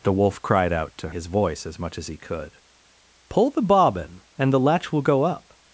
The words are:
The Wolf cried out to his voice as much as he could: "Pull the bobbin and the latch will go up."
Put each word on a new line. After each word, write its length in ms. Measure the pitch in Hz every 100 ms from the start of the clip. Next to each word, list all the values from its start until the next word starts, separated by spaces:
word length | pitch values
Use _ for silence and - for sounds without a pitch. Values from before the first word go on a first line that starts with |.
The 100 | 101
Wolf 280 | 95 101 -
cried 320 | - 101 90
out 240 | 82 78 -
to 140 | 82
his 160 | 85 82
voice 400 | 98 92 76 82
as 120 | 78
much 180 | 82 -
as 80 | 82
he 100 | 76
could: 420 | - 82 73 _ _ _ _ _ _ _ _
"Pull 220 | - 262
the 100 | 302
bobbin 600 | 196 196 156 92 76 90 _ -
and 140 | 135
the 80 | 135
latch 320 | 131 170 -
will 100 | 151
go 220 | 139 135
up." 340 | 151 - _ _ _